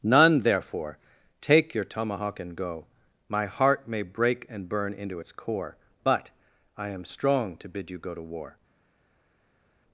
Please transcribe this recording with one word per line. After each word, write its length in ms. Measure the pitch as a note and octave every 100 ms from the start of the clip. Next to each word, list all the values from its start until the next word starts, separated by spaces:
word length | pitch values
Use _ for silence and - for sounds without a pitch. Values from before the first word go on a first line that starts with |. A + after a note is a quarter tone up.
None 380 | G#2+ C3 D#3+ D3+
therefore 560 | A2 F#2+ - F2+ D2+ - _ _ _ _
take 340 | - D#3 D#3+
your 100 | A2+
tomahawk 560 | G2 A2 A2 F#2+ G#2 G2+
and 160 | F2 E2+
go. 300 | F#2 E2 E2 _ _ _ _
My 180 | G#2 G2+
heart 400 | - C3+ C#3 -
may 140 | A2
break 440 | F#2 F#2+ A#2+ B2 -
and 200 | A2 F2+
burn 240 | G#2 G2+
into 280 | G2+ G2+ F2+
its 140 | -
core, 460 | - - G#2+ D#2+ - _ _
But 260 | C3 A#2+ - _ _ _ _ -
I 120 | G#2
am 140 | F#2+
strong 520 | E2+ - C#3 C#3 G#2+ E2+
to 100 | G2
bid 220 | F#2+ F2
you 80 | F2+
go 160 | F2+
to 80 | E2+
war. 360 | E2 E2 C#2+ - _ _ _ _ _ _ _ _ _ _ _ _ _